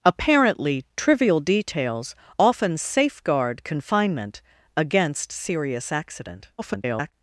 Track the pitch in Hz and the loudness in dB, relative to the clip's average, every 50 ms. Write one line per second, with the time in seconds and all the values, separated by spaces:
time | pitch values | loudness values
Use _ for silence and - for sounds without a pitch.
0 | _ 180 - - - - 302 285 262 226 - - 143 147 143 131 - _ _ - | _ 4 2 4 0 2 4 4 4 2 2 0 -2 -2 -2 -4 -8 _ _ -2
1 | - - 302 247 262 - 170 156 147 180 196 214 208 - - 160 131 123 113 117 | 2 2 4 4 4 4 4 2 2 2 0 0 0 -2 -6 -4 -4 -2 -4 -6
2 | 120 - - _ - - - - 185 240 247 - 220 185 160 156 - - - 269 | -8 -10 -14 _ -20 -10 0 4 4 4 4 2 -2 -2 -2 -4 -6 -2 0 0
3 | 285 285 - - _ - 147 139 123 120 120 - _ - 160 147 - - 214 208 | 0 0 -2 -4 _ 0 0 0 0 -2 -4 -8 _ -6 -6 -6 -2 0 0 2
4 | 208 202 170 127 104 104 - - _ _ _ _ _ _ _ 151 160 143 190 196 | 2 0 -2 -4 -6 -8 -10 -16 _ _ _ _ _ _ _ -2 -2 2 2 2
5 | 180 147 147 - - - - - - - 180 160 147 139 127 120 - - 151 147 | 2 2 -2 -6 -8 -10 -10 -10 -6 -6 -4 -4 -4 -4 -4 -6 -6 -6 -6 -6
6 | 156 - - - - - 87 95 - _ _ - 220 - 226 - - 123 117 110 | -6 -8 -14 -14 -14 -14 -14 -16 -18 _ _ -12 -8 -6 -6 -4 -2 -4 -2 -2
7 | 147 - _ _ | -4 -8 _ _